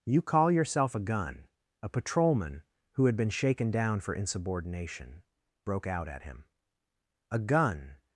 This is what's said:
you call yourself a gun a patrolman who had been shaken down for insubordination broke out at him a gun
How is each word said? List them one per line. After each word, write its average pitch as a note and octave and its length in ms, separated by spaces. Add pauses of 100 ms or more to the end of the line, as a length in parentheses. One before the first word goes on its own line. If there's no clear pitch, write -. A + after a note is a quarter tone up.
you C3+ 160
call D#3+ 300
yourself D3+ 440
a A2+ 40
gun F#2+ 480 (360)
a G#2 60
patrolman A#2 720 (300)
who C3+ 120
had A#2+ 100
been A2 140
shaken B2+ 420
down A2 280
for F#2+ 140
insubordination F2 1080 (420)
broke G2 220
out F2 200
at C#2+ 160
him B1+ 220 (840)
a A#2 100
gun G#2 580 (180)